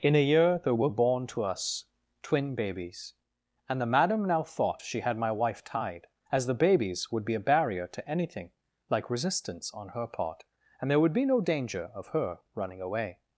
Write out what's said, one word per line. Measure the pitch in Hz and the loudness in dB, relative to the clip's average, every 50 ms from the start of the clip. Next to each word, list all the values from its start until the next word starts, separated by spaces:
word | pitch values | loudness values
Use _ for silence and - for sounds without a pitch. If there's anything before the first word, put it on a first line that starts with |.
In | - 143 147 | 4 6 6
a | 151 143 | 6 6
year | 139 151 160 165 175 180 | 6 6 6 6 4 2
there | 175 - 139 | 2 2 2
were | 120 113 113 - | 2 4 2 2
born | 107 113 120 123 127 127 127 | 4 4 4 4 4 0 -2
to | 117 - 120 107 | -4 -4 -2 -2
us | 98 90 - - - - - - _ _ _ _ _ _ _ | -2 -2 -4 -4 -6 -6 -8 -10 _ _ _ _ _ _ _
twin | - - 156 143 139 139 131 | -2 0 0 0 0 -2 -4
babies; | 117 107 98 90 95 87 87 - - - - _ _ _ _ _ _ _ _ _ _ _ | -2 -4 -4 -4 -6 -8 -8 -10 -14 -16 -16 _ _ _ _ _ _ _ _ _ _ _
and | - 131 131 | -6 -4 -2
the | 120 | 0
madam | 117 120 139 160 180 220 220 202 | 2 4 4 4 4 2 0 0
now | 185 170 165 151 | 0 0 0 0
thought | - - - 117 95 82 - | -4 -2 0 0 0 0 -4
she | - - - 113 | -8 -6 -6 -2
had | - 120 117 | -2 -2 -2
my | 110 113 113 | 0 -2 -2
wife | 110 104 117 117 - - _ | 0 0 0 0 -2 -6 _
tied, | - - 117 - 98 87 85 - _ _ _ _ _ | -8 -6 -6 -6 -6 -8 -10 -16 _ _ _ _ _
as | - 135 123 | -2 -2 0
the | 123 131 | 0 2
babies | 113 156 185 196 156 110 95 87 - - - | 2 4 4 6 4 4 0 -2 -6 -6 -4
would | - 113 104 | -4 -4 -2
be | 117 113 | -2 -2
a | 107 107 | 0 2
barrier | - 143 160 156 123 98 90 87 | 2 2 4 2 0 -2 -4 -6
to | - - - - - | -6 -8 -12 -8 -4
anything | 151 175 175 160 - 101 87 87 _ _ _ _ _ _ _ _ | -2 -2 -2 -4 -6 -12 -12 -12 _ _ _ _ _ _ _ _
like | 120 110 - | -2 -2 0
resistance | - 120 120 139 190 - - - - 87 85 - - | -2 -4 -2 -2 -2 -4 -4 -6 -6 -8 -8 -12 -12
on | - 107 104 98 | -10 -10 -12 -8
her | - 120 117 | -6 -6 -6
part, | - - - 90 80 82 - - _ _ _ _ _ _ _ | -6 -4 -4 -4 -4 -4 -10 -18 _ _ _ _ _ _ _
and | - 135 | -2 2
there | 143 | 4
would | 151 160 165 156 | 4 4 4 2
be | 226 277 | 2 2
no | 269 262 240 | 2 2 2
danger | 180 175 160 143 127 113 - 92 85 - - | 2 0 0 0 -2 -4 -4 -6 -6 -8 -10
of | 101 - | -14 -12
her | - - 160 127 92 85 - _ _ _ | -4 -4 -2 -2 -2 -4 -8 _ _ _
running | 110 98 92 92 92 | -6 -6 -6 -6 -8
away. | 92 92 101 113 113 92 87 _ _ _ _ | -6 -4 -4 -4 -4 -6 -8 _ _ _ _